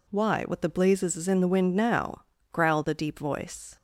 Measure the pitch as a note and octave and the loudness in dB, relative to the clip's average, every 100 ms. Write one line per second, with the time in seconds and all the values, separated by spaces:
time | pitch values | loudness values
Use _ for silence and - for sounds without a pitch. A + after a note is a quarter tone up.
0 | _ G3+ A3 E3 - F3 E3+ F3+ F#3 F#3+ | _ -2 0 0 -2 -4 -4 2 2 4
1 | F3+ D#3 F3 F#3+ F3+ F#3+ F#3 F3+ A#3 F3+ | 0 -2 0 2 4 2 2 2 0 0
2 | C2+ - _ _ _ - D#3+ D3+ D3+ D3+ | -2 -10 _ _ _ 0 2 2 0 -4
3 | D3+ - D3 C3+ - - - - | -6 -6 -6 -6 -6 -14 -18 -20